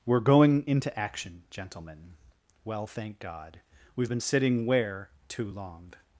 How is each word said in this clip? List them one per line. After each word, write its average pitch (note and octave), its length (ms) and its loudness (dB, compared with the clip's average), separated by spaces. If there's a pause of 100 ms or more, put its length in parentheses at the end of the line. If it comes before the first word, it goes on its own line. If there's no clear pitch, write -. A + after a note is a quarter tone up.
"We're A#2+ 140 4
going C#3+ 460 8
into C#3 320 0
action, E2+ 520 -8
gentlemen!" E2+ 640 -14 (500)
"Well, G#2+ 220 -6
thank G#2+ 320 -10
God! E2 400 -14 (360)
We've B2 160 -2
been A#2+ 120 -2
sitting B2 460 0
where G#2+ 440 0 (180)
too G#2+ 220 -8
long!" F2+ 460 -14 (260)